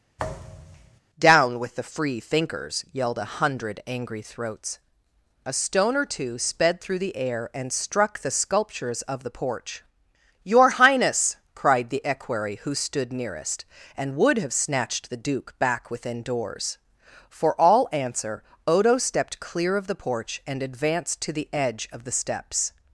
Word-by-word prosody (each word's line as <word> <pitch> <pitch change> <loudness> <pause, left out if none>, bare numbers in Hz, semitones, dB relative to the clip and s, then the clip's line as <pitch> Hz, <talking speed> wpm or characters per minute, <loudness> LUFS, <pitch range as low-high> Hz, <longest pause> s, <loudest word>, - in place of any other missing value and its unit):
"Down 155 -7 +8
with 120 0 -7
the 125 - -5
free 140 -7 -4
thinkers!" 155 +6 -2
yelled 120 -3 -3
a 105 - -7
hundred 125 -9 -2
angry 120 -3 -7
throats. 115 -2 -8 0.7
A 130 - -7
stone 195 - +2
or 285 0 +1
two 125 -4 -6
sped 170 +8 +2
through 190 -1 -4
the 195 - -4
air 120 -3 -4
and 130 -2 -7
struck 210 +9 +1
the 140 - -4
sculptures 195 - 0
of 135 -1 -7
the - - -8
porch. - - -7 0.6
"Your 255 +6 +8
Highness!" 255 +1 +6 0.2
cried 125 -5 +3
the 135 - -3
equerry 105 -7 -3
who 145 +4 -6
stood 135 -2 -2
nearest, 120 - -5 0.3
and 135 0 -6
would 275 - +5
have 215 - -3
snatched 130 -6 0
the 125 - -8
Duke 130 +2 -5
back 125 -4 0
within 120 0 -7
doors. 120 -1 -4 0.5
For 155 -1 0
all 215 +10 +7
answer, 120 -7 -4 0.2
Odo 205 +10 +5
stepped 250 - -1
clear 180 +2 -1
of 200 -1 -2
the 200 -3 -4
porch 120 -7 -5
and 135 -2 -6
advanced 150 +6 -2
to 170 - -3
the 155 -1 -6
edge 120 -7 -2
of - - -14
the - - -10
steps. - - -1
135 Hz, 155 wpm, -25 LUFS, 120-170 Hz, 0.7 s, Down